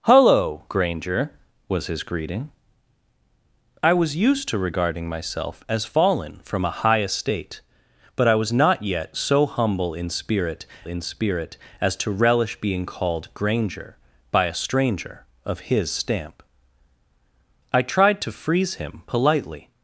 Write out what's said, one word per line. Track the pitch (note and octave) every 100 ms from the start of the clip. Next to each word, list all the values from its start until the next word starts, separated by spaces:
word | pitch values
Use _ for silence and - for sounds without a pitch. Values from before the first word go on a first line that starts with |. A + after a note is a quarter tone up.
"Hullo, | - C4+ B3 B2 F2 D2+ -
Granger," | G2 F2 E2+ F2+ F#2 D3+ - _ _ _
was | F2+ -
his | D#2+
greeting. | - F2 D#2+ F#2+ D3+ _ _ _ _ _ _ _ _ _ _ _ _ _
I | E3
was | F3+ E3
used | D3+ A3+ C#4 -
to | G#2
regarding | F#2 F2+ F2 E2 E2
myself | E2 - D#2+ D#2 - -
as | A2+
fallen | - D#3 F#3 D3+ D#2 E2
from | - G2
a | F2+
high | - A2 A2
estate, | G2 - - G2 D#2+ - _ _ _ _ _
but | - A#2
I |
was | A2 A2
not | A#2+ D#3+ F3+
yet | G#2+ F2 D#2+
so | - - C#3+
humble | D3 - A2+ F#2 F2
in | E2 F2
spirit | - - G#2 F2 D#2 - -
in | E2+ F2
spirit | - - G#2+ F2 D#2+ - - -
as | F#2+ -
to | -
relish | G2 A#2 A#2+ A2 -
being | G#2+ F#2 F2+
called | - F2+ E2 -
Granger | - G#2 A2+ G#2+ - - - _ _ _
by | G2+ F2
a |
stranger | E2+ - C3 C3+ F#2+ - - _ _ -
of | F2
his | - A#2+ E2
stamp. | - - G#2 D#2 - _ _ _ _ _ _ _ _ _ _ _ _ _
I | B2+
tried | B2+ - G3+ G3+
to | -
freeze | - - F3 F#3 -
him | D2+ D#2 -
politely. | A#2+ C3+ D#3 D#2+ D2+ - _